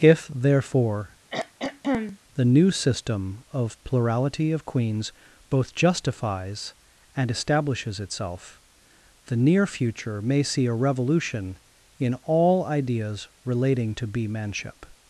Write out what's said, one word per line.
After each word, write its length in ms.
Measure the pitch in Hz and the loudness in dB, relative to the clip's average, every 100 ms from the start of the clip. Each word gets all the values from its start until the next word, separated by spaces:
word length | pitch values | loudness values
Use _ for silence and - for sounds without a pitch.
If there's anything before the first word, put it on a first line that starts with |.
If, 300 | 156 160 - | 8 6 2
therefore, 760 | 131 135 139 - 135 117 104 101 - _ - - _ 269 - 285 233 214 196 _ | 0 4 4 4 2 2 -2 -8 -16 _ -8 -8 _ -10 -4 -2 -2 -4 -12 _
the 100 | - | 0
new 280 | 123 131 190 | 6 6 6
system 720 | - 143 117 - 104 95 104 - | 4 0 -2 -2 -4 -4 -8 -8
of 300 | 139 117 - | -4 -4 -6
'plurality 640 | - 127 117 117 139 - 156 | -2 0 2 0 -2 -2 -2
of 160 | 156 - | -2 -2
queens 460 | 135 113 107 110 - - - _ | -2 0 -2 -6 -12 -20 -20 _
both 220 | 135 127 | -2 -2
justifies 1000 | - 170 175 - - 113 95 92 101 - - _ _ _ - | 2 2 2 -4 -4 -4 -4 -8 -12 -14 -18 _ _ _ -4
and 140 | 123 | -4
establishes 680 | 117 - 151 143 120 120 98 | -2 0 0 0 -4 -6 -8
itself, 600 | 98 - 98 87 - - _ _ _ _ _ _ - | -10 -8 -8 -8 -14 -20 _ _ _ _ _ _ -4
the 100 | 117 | 2
near 320 | 135 185 202 | 4 4 2
future 520 | - 120 - 117 104 | -2 -4 -4 -8 -6
may 220 | 110 143 | 0 0
see 240 | 139 - 123 | 0 0 0
a 80 | |
revolution 840 | 113 135 131 123 165 - 113 92 95 _ _ _ _ | 0 0 0 0 0 0 -6 -8 -12 _ _ _ _
in 140 | 123 127 | -2 -2
all 420 | - 160 175 185 127 | 0 2 4 2 0
ideas 600 | 147 127 117 107 104 - _ | -2 0 -2 -4 -8 -12 _
relating 500 | 127 120 135 127 110 | -4 0 2 2 -2
to 140 | 107 113 | -4 -6
bee 180 | 117 107 | -4 -4
manship. 580 | 110 104 98 - - - - | -4 -6 -8 -12 -18 -20 -20